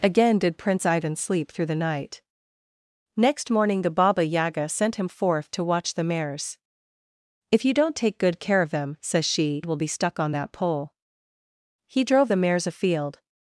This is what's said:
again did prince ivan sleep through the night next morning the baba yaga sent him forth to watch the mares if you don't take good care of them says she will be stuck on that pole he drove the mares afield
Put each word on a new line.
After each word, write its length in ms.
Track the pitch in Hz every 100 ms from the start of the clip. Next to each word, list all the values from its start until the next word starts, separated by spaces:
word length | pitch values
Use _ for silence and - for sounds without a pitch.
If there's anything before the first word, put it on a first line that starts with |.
again 360 | 202 180 233 214
did 180 | 180 165
prince 280 | 208 190
ivan 300 | 180 165 156
sleep 360 | 156 - 185 147
through 160 | - 160
the 80 |
night 460 | 156 165 147 - - _ _ _ _ _ _ _ _ _
next 360 | - 240 294 -
morning 320 | 220 208 196
the 80 | 180
baba 340 | 160 190 185
yaga 420 | 160 165 165 160 151
sent 280 | - 214
him 120 | 226 185
forth 440 | - 190 156 -
to 120 | -
watch 300 | 175 175 -
the 100 | -
mares 540 | 165 165 151 143 - - _ _ _ _ _ _ _ _ _
if 120 | 226
you 80 | 262
don't 220 | 269 320
take 220 | 302 226 -
good 220 | 185 170
care 220 | - 196
of 100 | 160
them 260 | 151 143 156
says 240 | - 170
she 380 | 156 - 151 143
will 120 | 165 151
be 100 | 156
stuck 320 | - 180 -
on 140 | 151
that 180 | 147 143
pole 420 | - 180 151 151 _ _ _ _ _ _ _ _ _ _
he 160 | 254
drove 280 | 247 262 262
the 80 | 190
mares 300 | 180 175 175
afield 520 | - 185 160 147 - _ _